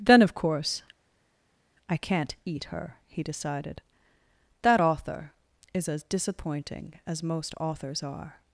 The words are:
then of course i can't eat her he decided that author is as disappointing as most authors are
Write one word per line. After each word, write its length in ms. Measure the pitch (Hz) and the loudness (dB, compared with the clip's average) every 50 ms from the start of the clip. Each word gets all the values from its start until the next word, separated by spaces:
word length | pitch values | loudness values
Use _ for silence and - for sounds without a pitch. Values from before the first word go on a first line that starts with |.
| 208 | 10
then 200 | 240 247 240 214 | 10 10 10 10
of 100 | 175 - | 6 4
course 480 | - - 160 156 143 151 - - - - _ - _ _ _ _ _ _ _ _ _ _ _ _ _ _ _ _ _ _ - | -2 -2 -2 -2 -2 -4 -4 -6 -6 -10 _ -20 _ _ _ _ _ _ _ _ _ _ _ _ _ _ _ _ _ _ -4
i 80 | 175 | -4
can't 400 | 156 - - 202 170 147 - - _ _ | -4 0 0 0 0 0 -4 -8 _ _
eat 220 | 180 160 143 - | -8 -6 -6 -8
her 340 | - - 82 - - - _ _ _ | -8 -8 -10 -10 -10 -14 _ _ _
he 140 | - - | -10 -8
decided 580 | 156 - 151 - - 151 143 143 143 147 151 - _ _ _ _ _ _ _ _ _ _ _ _ _ _ _ _ | -8 -6 -8 -6 -6 -6 -6 -6 -6 -8 -12 -14 _ _ _ _ _ _ _ _ _ _ _ _ _ _ _ _
that 220 | - 233 233 220 | 4 6 6 6
author 520 | 170 160 160 147 - - - - 156 147 _ _ _ _ _ _ - _ - | 6 4 2 0 -4 -10 -10 -10 -12 -18 _ _ _ _ _ _ -20 _ -6
is 160 | 185 165 - | -4 -4 -2
as 140 | 151 151 - | -6 -6 -4
disappointing 960 | _ - 190 - - 185 - - 160 147 147 - - - - - - 151 - _ | _ -4 -2 -2 -4 -6 -6 -6 -6 -6 -6 -6 -10 -12 -12 -12 -14 -18 -14 _
as 160 | - 165 160 | -8 -6 -4
most 320 | 170 165 165 160 151 - - - | -4 -4 -4 -4 -6 -8 -8 -6
authors 440 | 160 160 156 - - 135 139 - | -4 -4 -4 -6 -8 -8 -8 -8
are 380 | - 139 139 - - 147 - - _ _ | -8 -8 -10 -10 -12 -14 -16 -20 _ _